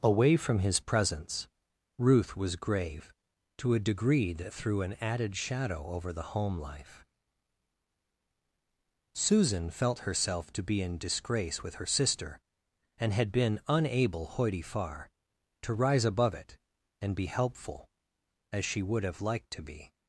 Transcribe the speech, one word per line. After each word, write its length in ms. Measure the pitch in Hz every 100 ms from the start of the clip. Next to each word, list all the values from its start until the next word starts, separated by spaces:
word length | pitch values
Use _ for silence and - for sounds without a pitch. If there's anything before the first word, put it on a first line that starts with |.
Away 320 | 117 101 131
from 220 | 160 - 107
his 200 | 98 92
presence, 680 | - 113 98 80 78 - - _ _ _ _ -
Ruth 360 | 123 131 95
was 220 | - 95 87
grave 560 | - 101 85 76 - _ _ _ _ -
to 160 | 123
a 60 | 117
degree 520 | 104 101 117 147 92
that 220 | 82 90
threw 280 | - 110 101
an 140 | 92 107
added 340 | - 120 110 95
shadow 520 | - 127 127 82 -
over 260 | 87 87
the 180 | 82 -
home 260 | 107 104 87
life. 460 | 73 71 - - _ _ _ _ _ _ _ _ _ _ _ _ _ _ _ _ _ _ _ _ _
Susan 560 | - - 214 165 92 85
felt 380 | - 123 - -
herself 460 | 87 - 87 -
to 100 | -
be 160 | 95 104
in 180 | 90 85
disgrace 640 | 87 - - 117 85 -
with 140 | 92 -
her 100 | 92
sister, 540 | - 135 - 76 - _ _ _ _ _ _
and 140 | 113
had 180 | 101 107
been 300 | 120 117 107 -
unable 560 | 151 156 120 120 85
hoity 380 | 82 - 113 92
far, 480 | - 107 85 73 - _ _ _ _ _
to 100 | -
rise 320 | 110 131 139 113
above 280 | 101 120
it, 240 | - - - _ _ _ _
and 120 | 101
be 120 | 95 87
helpful, 640 | - 127 - - - - _ _ _ _ _ _
as 100 | 101
she 180 | - 110
would 220 | 95 113
have 160 | 95 82
liked 300 | 104 117 _
to 120 | -
be. 300 | 78 76 - _